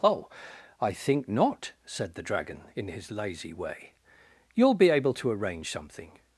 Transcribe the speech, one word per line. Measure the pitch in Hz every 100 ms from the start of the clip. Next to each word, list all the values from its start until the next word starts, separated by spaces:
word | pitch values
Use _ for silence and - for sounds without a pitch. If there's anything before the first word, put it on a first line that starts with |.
"Oh, | 202 202 - - - - - _
I | 107
think | 95 - 143 -
not," | 110 254 - - _
said | - - 95
the | -
dragon | 85 101 78 80 -
in | - 101
his | 82 -
lazy | 107 104 85 85
way. | 82 80 - - _ _ _ _ _ _
"You'll | - 262
be | 208 185
able | 147 135
to | 120 127
arrange | 104 101 85 78
something. | - 78 - 80 - _